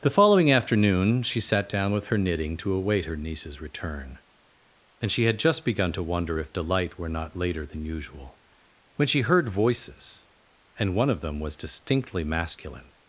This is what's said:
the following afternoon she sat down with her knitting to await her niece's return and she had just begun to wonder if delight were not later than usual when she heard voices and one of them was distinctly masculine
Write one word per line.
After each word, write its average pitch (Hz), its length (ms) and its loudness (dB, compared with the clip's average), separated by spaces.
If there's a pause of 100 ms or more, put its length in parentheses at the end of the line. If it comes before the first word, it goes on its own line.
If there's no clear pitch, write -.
the 180 80 4
following 202 420 6
afternoon 107 680 4
she - 180 -2
sat 101 300 0
down 101 240 0
with 104 140 -4
her 113 100 0
knitting 82 400 0
to 98 160 -2
await 95 320 0
her 80 100 -6
niece's 78 460 -8
return 73 560 -10 (840)
and 107 120 -4
she 117 140 0
had 113 120 2
just 156 260 0
begun 95 280 0
to 92 100 -6
wonder 85 380 -2
if 78 160 -8
delight 87 440 -2
were 85 120 -6
not 80 260 -6
later 87 300 -4
than 78 180 -8
usual 76 560 -10 (560)
when 147 100 2
she 143 140 2
heard 135 300 2
voices - 760 -2 (540)
and 95 180 0
one 131 140 2
of 87 100 -2
them 76 180 -4
was 76 160 -4
distinctly - 680 -4
masculine 76 680 -6 (160)